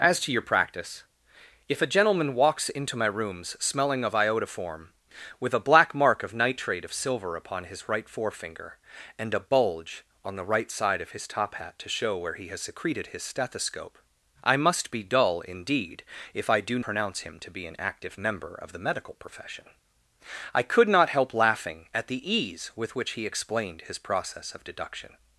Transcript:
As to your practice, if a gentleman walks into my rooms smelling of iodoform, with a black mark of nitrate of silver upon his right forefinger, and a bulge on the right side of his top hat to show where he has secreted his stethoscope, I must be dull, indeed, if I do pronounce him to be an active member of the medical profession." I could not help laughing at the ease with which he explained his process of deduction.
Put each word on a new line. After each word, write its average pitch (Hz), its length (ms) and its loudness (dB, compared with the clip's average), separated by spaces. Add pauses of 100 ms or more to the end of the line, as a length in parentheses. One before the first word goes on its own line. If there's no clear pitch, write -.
As 175 200 4
to - 100 -4
your 117 100 2
practice, - 640 0 (640)
if 143 100 -2
a 156 140 0
gentleman 190 400 4
walks 143 360 4
into 135 280 -6
my 113 80 2
rooms 101 540 -2
smelling 139 440 0
of 110 100 0
iodoform, 104 760 0 (520)
with 127 140 0
a 120 160 0
black 160 240 8
mark 139 300 6
of 98 100 -8
nitrate 117 500 0
of 85 80 -14
silver 98 440 -4
upon 90 300 -8
his - 220 -12
right 110 220 -2
forefinger, 85 680 -6 (400)
and 110 160 -2
a 101 40 2
bulge 95 640 2 (220)
on 98 120 -6
the 92 120 -6
right 110 220 2
side 98 300 0
of 85 100 -10
his - 160 -10
top 104 260 -2
hat 85 240 -10
to - 100 -14
show 104 300 -2
where 87 160 -4
he 82 140 -10
has 90 140 -10
secreted - 460 -4
his 85 140 -10
stethoscope, - 760 -6 (440)
I 131 140 4
must 160 320 2
be 110 140 -6
dull, 95 380 4
indeed, 90 640 -4 (300)
if 104 160 -2
I 110 120 6
do 117 200 -2
pronounce 104 400 -2
him 82 180 -14
to 87 120 -14
be 90 140 -10
an 80 140 -12
active - 380 -8
member 98 380 -6
of - 180 -14
the 85 60 -10
medical - 340 -6
profession." - 500 -16 (880)
I 123 100 4
could 233 260 6
not 180 180 8
help 135 260 2
laughing 110 600 2
at 113 140 -4
the 127 260 -4
ease 107 420 -4
with 110 180 -6
which 120 180 -4
he 110 140 -6
explained 101 600 -4
his 98 100 -8
process - 560 -4
of - 120 -16
deduction. - 500 -10 (240)